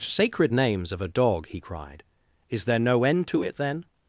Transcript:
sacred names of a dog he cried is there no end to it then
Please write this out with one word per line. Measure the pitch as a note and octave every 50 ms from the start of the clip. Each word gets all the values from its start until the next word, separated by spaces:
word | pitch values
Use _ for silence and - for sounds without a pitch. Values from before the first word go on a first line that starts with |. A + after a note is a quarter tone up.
sacred | - - - - G#3 A#3+ - - E3 A#2+
names | A2+ B2+ C3+ A#2+ G#2 F#2+ F2 E2+
of | G2 F2
a | G2 F2
dog | - B2 B2+ A#2+ G2 E2 - -
he | - F2
cried | - - F2+ D#2+ D2 C#2+ C#2+ D2 - _ _ _ _ _ _ _ _ _
is | - A2 -
there | A#2+ A#2 A2+
no | A#2 B2 B2 A#2+ B2
end | C3+ D#3+ F3+ F3 -
to | - D#3+
it | - - - -
then | C#3+ C#3 C#3+ E3 E3+ _ _ _ _